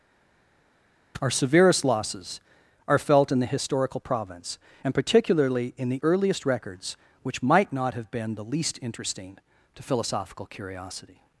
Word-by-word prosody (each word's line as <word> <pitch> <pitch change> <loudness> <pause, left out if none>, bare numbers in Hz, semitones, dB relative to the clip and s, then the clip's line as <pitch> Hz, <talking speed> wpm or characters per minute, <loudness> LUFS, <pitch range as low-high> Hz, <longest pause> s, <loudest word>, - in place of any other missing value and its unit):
Our 135 - +1
severest 165 +6 +6
losses 105 -7 -2 0.5
are - - +5
felt 140 -1 +4
in 130 - +3
the 125 - 0
historical 135 -1 -2
province, 90 -8 -6 0.3
and 135 -1 -2
particularly 140 - +2
in 125 -2 -4
the 130 +1 -4
earliest 185 +3 +1
records, 105 -8 -4 0.3
which 130 0 -7
might 175 +7 +4
not 130 -2 -2
have 115 -3 -10
been 110 -2 -5
the 105 0 -12
least 145 +4 -3
interesting 105 -5 -7 0.4
to - - -17
philosophical - - -4
curiosity. 95 0 -13
130 Hz, 135 wpm, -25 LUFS, 110-145 Hz, 0.5 s, severest